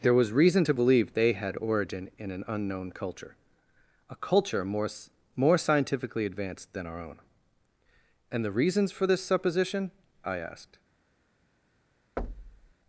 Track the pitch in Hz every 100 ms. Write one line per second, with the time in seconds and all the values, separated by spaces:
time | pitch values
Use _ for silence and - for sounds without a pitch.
0 | 123 123 110 117 175 185 156 131 123 131
1 | 104 - 117 110 98 - 113 107 95 92
2 | 95 - 104 92 101 107 101 95 92 -
3 | 95 - - _ _ _ _ _ _ _
4 | _ - - 196 196 104 92 104 104 -
5 | - _ _ - 135 180 - 147 131 135
6 | 120 117 104 95 95 90 - 98 85 82
7 | 82 71 _ _ _ _ _ _ _ _
8 | _ _ _ 120 110 101 165 190 196 -
9 | 190 185 - 185 185 165 185 196 190 _
10 | _ _ 95 90 82 - - _ _ _
11 | _ _ _ _ _ _ _ _ _ _
12 | _ - - - - - - _